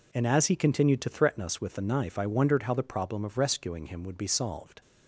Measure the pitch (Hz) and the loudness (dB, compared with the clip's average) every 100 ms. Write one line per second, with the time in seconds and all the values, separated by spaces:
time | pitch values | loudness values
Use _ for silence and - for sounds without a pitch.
0 | _ 123 120 143 - 180 156 135 143 135 | _ -2 2 2 2 2 2 4 4 4
1 | - - 151 - 87 - 98 - 98 135 | 0 2 2 2 -8 -6 -6 -4 -2 -2
2 | 92 - 101 113 143 143 110 127 - - | -2 -4 -2 2 4 2 0 -2 -2 -4
3 | 92 110 104 123 139 - 92 82 78 87 | -4 -4 -4 -2 -2 -2 -6 -8 -8 -10
4 | 92 90 101 - 120 85 - - _ _ | -10 -8 -4 -2 -2 -6 -12 -20 _ _